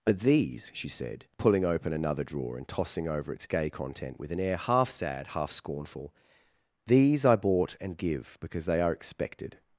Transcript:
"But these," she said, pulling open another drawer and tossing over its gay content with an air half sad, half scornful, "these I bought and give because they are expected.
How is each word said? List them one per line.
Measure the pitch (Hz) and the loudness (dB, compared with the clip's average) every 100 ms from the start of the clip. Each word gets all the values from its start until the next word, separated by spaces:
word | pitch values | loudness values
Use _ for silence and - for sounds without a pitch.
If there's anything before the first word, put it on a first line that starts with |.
"But | - 98 | 2 2
these," | 117 151 80 62 - | 4 4 2 -4 -10
she | - 73 | -8 -4
said, | - 60 - - - | -4 -4 -10 -16 2
pulling | 117 98 | 4 4
open | 90 82 82 | 2 0 -2
another | 78 80 71 | -2 -2 -2
drawer | 67 71 62 62 | -4 -6 -6 -8
and | 67 | -6
tossing | - 90 - 82 | -4 -2 -2 -2
over | 76 71 | -4 -4
its | - | -8
gay | - 87 78 | -4 -2 -2
content | - 69 69 67 - | -4 -8 -6 -10 -10
with | 73 | -8
an | 85 | -4
air | 95 90 | -2 -2
half | - 123 127 | 2 2 2
sad, | - 82 67 71 | -2 -4 -6 -8
half | 82 73 | -4 -4
scornful, | - - 73 73 - 71 _ _ _ _ _ _ _ - | -4 -6 -8 -8 -10 -14 _ _ _ _ _ _ _ 6
"these | 127 139 147 | 6 8 6
I | 131 110 | 6 6
bought | 98 92 90 - | 4 2 2 -4
and | 95 85 | -10 -4
give | 87 71 - - | -2 -2 -6 -14
because | 82 87 82 | -8 -6 0
they | 82 | 2
are | 85 | 2
expected. | 80 - - 76 - - - _ | 0 -6 -6 -8 -6 -14 -14 _